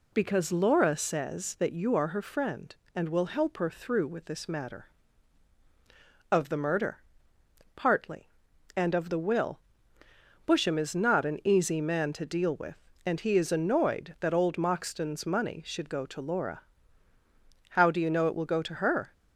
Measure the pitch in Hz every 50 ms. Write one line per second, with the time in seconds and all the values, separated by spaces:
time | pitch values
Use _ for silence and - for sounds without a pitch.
0 | _ _ _ 220 196 - 202 190 160 - 180 170 190 220 285 349 254 160 147 -
1 | - - - 151 135 - - 180 180 - - _ 180 - - 170 180 240 247 160
2 | 147 156 160 208 196 - - 294 277 226 135 101 90 - - _ _ _ _ 185
3 | 170 160 160 175 180 175 - 285 311 311 _ - 185 160 - - - - 247 220
4 | 156 135 170 165 - - 151 - - - 165 151 131 123 - 110 - _ _ _
5 | _ _ _ _ _ _ _ _ _ _ _ _ _ _ _ _ _ _ - -
6 | - - _ _ _ _ 196 170 143 143 160 147 143 147 165 202 220 - - -
7 | _ _ _ - _ _ _ _ _ _ _ _ - _ _ - - 262 214 -
8 | - - 160 - - _ _ _ _ _ _ _ _ _ - 190 180 175 175 175
9 | 165 175 175 165 165 190 233 226 147 - 156 - _ _ _ _ _ _ _ _
10 | - - - - _ _ - _ _ - 330 - - 180 160 156 151 147 - 175
11 | 208 240 226 156 139 151 151 - _ 196 202 190 170 - 165 156 151 156 170 165
12 | 156 147 147 - 165 131 - 170 180 175 143 - - - - - _ - - _
13 | - 180 170 160 - 220 208 185 165 - 175 160 160 185 247 330 302 156 113 -
14 | - - - _ - 165 160 175 180 180 170 - 165 175 180 165 - - - -
15 | 160 151 151 - - 165 175 226 233 - - - 160 - - - 156 147 - 139
16 | 131 - - 156 135 147 175 185 147 101 80 - _ _ _ _ _ _ _ _
17 | _ _ _ _ _ _ _ _ _ - - _ _ _ - 180 175 170 160 175
18 | 165 160 160 165 160 160 - 165 160 - 170 165 160 - 165 - 190 233 349 -
19 | 98 - _ _ _ _ _